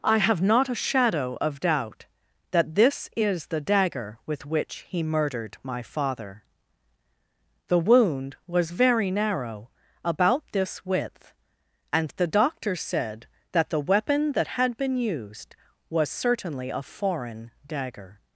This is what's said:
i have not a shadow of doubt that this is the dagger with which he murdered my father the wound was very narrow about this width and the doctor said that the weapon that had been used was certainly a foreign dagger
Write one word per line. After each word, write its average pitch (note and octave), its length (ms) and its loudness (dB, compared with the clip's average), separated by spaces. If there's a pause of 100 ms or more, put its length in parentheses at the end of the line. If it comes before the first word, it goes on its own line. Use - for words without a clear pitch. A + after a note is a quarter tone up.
i A3 140 2
have F#3+ 240 2
not A3 280 4
a B3 60 -4
shadow F3 640 0
of C#3+ 200 -2
doubt C#3+ 460 -2 (460)
that D#3+ 240 2
this A3+ 400 4
is G#3 320 -2
the D#3 140 -2
dagger C#3+ 640 0
with D3+ 200 -6
which D3 420 -4
he E3 160 -2
murdered D3 600 -2
my B2 200 -4
father A#2 600 -4 (1200)
the F3 120 4
wound E3 560 4 (120)
was F3 240 0
very A3+ 400 2
narrow C#3 580 -2 (340)
about F3+ 480 2
this - 340 -4
width F3 480 -4 (600)
and D#3+ 240 0
the F3 100 2
doctor G#3 480 2
said A#2 520 -4 (240)
that E3 180 2
the D#3 100 0
weapon B3 520 2
that F#3 160 0
had B3 300 -2
been C4+ 200 -2
used D3 580 -6 (340)
was D#3+ 200 0
certainly D#3 600 -4
a C3+ 120 -4
foreign A#2+ 720 -6 (160)
dagger A#2 540 -8 (140)